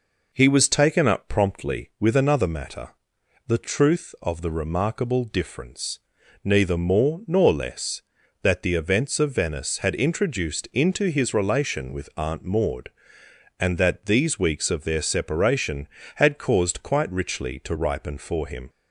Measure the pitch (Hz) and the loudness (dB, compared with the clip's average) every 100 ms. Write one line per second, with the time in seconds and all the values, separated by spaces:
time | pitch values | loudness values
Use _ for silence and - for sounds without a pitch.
0 | _ _ _ - 135 139 - - 151 180 | _ _ _ 4 6 6 4 4 4 4
1 | 131 - _ - 101 - 71 60 - _ | 2 2 _ 0 0 0 -6 -6 -8 _
2 | 107 131 135 147 90 78 65 - 60 _ | 4 4 2 2 0 -2 -8 -12 -14 _
3 | _ _ _ _ - 113 - - 147 170 | _ _ _ _ -2 -2 -2 2 4 4
4 | - - 90 82 85 80 78 87 104 - | -4 -6 -6 -4 -4 -4 -2 0 -2 -2
5 | 120 127 117 92 80 - 62 - - - | -2 -2 0 -4 -4 -10 -16 -12 -10 -10
6 | _ _ _ _ 98 101 90 85 87 95 | _ _ _ _ 2 2 4 0 2 4
7 | 135 165 214 180 156 76 62 - - - | 2 -2 -2 4 4 4 -4 -8 -10 -10
8 | _ _ _ _ 101 90 92 85 78 98 | _ _ _ _ 0 0 0 -2 2 0
9 | 139 - 151 120 85 73 69 - 98 - | 0 -2 0 0 -2 -4 -6 -4 -2 0
10 | 143 - 196 107 82 - - 123 170 - | -2 0 -4 -2 -4 -4 -6 0 0 0
11 | 196 143 123 110 98 123 143 - 65 71 | -2 0 0 0 0 0 -2 -6 -6 -8
12 | - - 78 80 90 104 95 64 - _ | -10 -6 -4 -4 -2 0 0 -2 -12 _
13 | _ - - - _ _ 92 87 90 - | _ -20 -20 -20 _ _ -2 2 2 0
14 | - 113 160 - 87 76 - 82 80 80 | 0 2 2 0 0 0 -4 -2 -2 -2
15 | - 90 82 80 104 135 - 71 73 - | -2 -4 -2 0 0 0 -4 -6 -10 -16
16 | - - 147 143 - 104 87 - - 143 | -20 0 0 2 0 2 2 -4 -2 -2
17 | 151 92 90 - 64 65 - 80 78 71 | 0 -4 -4 -6 -6 -8 -6 -2 -2 -2
18 | 85 71 - 85 71 64 62 _ _ | -6 -10 -6 -4 -4 -8 -12 _ _